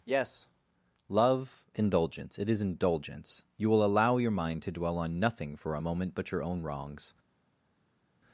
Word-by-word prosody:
"Yes, 135 -1 -1 0.6
love; 125 +5 +3
indulgence. 100 -6 0
It 100 +2 -2
is 110 -2 +2
indulgence. 85 -5 -2
You 110 - +1
will 110 -1 +7
allow 110 +5 +5
your 120 -2 +2
mind 80 -5 -2
to 100 - -5
dwell 85 0 -2
on 85 0 -2
nothing 90 -10 0
for 80 +1 -5
a 75 - -4
moment 85 +2 -3
but - - -5
your - - -1
own 85 +1 -3
wrongs." 75 -1 -6
90 Hz, 160 wpm, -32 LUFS, 80-110 Hz, 0.6 s, will